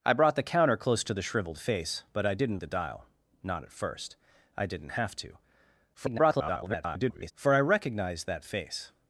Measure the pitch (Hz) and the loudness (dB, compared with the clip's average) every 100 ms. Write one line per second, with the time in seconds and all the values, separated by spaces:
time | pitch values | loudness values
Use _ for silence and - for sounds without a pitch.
0 | 120 123 156 143 - 170 156 110 127 120 | 4 6 6 4 0 4 6 4 2 0
1 | - 98 90 117 85 76 - 101 78 - | 0 -2 0 -2 -2 -6 -2 -2 -4 -8
2 | _ 104 101 98 135 98 82 92 80 52 | _ -2 -2 0 -2 -2 -4 -4 -4 -8
3 | - _ _ _ 95 87 - - 92 - | -16 _ _ _ -6 -6 -8 -6 -6 -6
4 | - - _ _ _ - 101 90 76 - | -12 -16 _ _ _ -6 -6 -6 -6 -4
5 | 107 - - - _ _ _ _ _ - | -4 -6 -14 -18 _ _ _ _ _ -8
6 | 135 117 156 147 - 90 92 101 85 78 | -6 4 4 4 0 -4 -2 -4 -4 0
7 | 127 - 82 - 139 135 139 202 139 107 | -2 -2 -14 0 4 6 6 2 2 -2
8 | 92 87 - 82 - 104 76 - - _ | -2 -4 -4 -6 -4 -6 -6 -10 -12 _